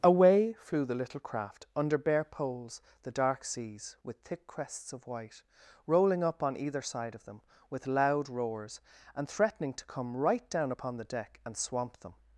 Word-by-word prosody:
Away 185 +5 +9
flew 160 -9 -1
the 125 -2 -2
little 130 +3 -5
craft 105 -7 -7
under 150 +1 +3
bare 150 +1 +3
poles, 125 -6 -6 0.2
the 130 - -8
dark 130 +1 +2
seas, 110 -2 -7
with 120 - -11
thick 175 0 -9
crests 150 -3 -8
of 130 -1 -13
white, 115 -3 -10 0.4
rolling 180 +2 +6
up 165 -1 0
on 140 -2 0
either 145 0 -3
side 115 -3 -5
of 115 - -16
them, 105 +3 -16 0.3
with 135 0 -7
loud 140 +2 +3
roars, 115 -4 -5 0.3
and 140 0 -5
threatening 205 - +1
to - - -9
come 125 -1 -6
right 220 - +2
down 155 -7 0
upon 125 -1 -5
the 115 - -10
deck 115 -5 -6
and 115 -3 -10
swamp 125 +1 -2
them. 90 -2 -16
135 Hz, 185 wpm, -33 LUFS, 120-155 Hz, 0.4 s, Away